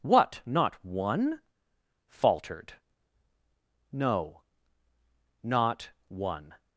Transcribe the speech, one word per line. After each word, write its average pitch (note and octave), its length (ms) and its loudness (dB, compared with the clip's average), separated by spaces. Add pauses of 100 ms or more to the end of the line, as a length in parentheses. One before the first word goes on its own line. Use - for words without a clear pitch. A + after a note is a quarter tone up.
'What, - 440 4
not C3 380 0
one?' G#2+ 580 -2 (680)
faltered. E2+ 680 -2 (1160)
'No; A2+ 520 -2 (1000)
not A#2 480 0 (180)
one. E2 460 -8 (240)